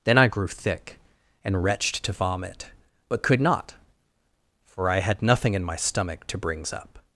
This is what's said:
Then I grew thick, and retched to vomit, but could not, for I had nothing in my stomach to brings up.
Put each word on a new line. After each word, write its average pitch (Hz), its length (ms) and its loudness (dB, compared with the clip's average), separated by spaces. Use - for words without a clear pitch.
Then 117 140 6
I 131 100 8
grew 101 200 0
thick, - 520 -6
and 92 200 0
retched - 400 -2
to - 80 -4
vomit, 92 560 -4
but 120 120 -2
could 131 200 4
not, 156 340 0
for 92 240 -2
I 92 100 2
had 101 220 -2
nothing 120 320 2
in 95 100 -2
my 82 120 -4
stomach 87 520 -4
to - 100 -8
brings 80 360 -4
up. - 260 -14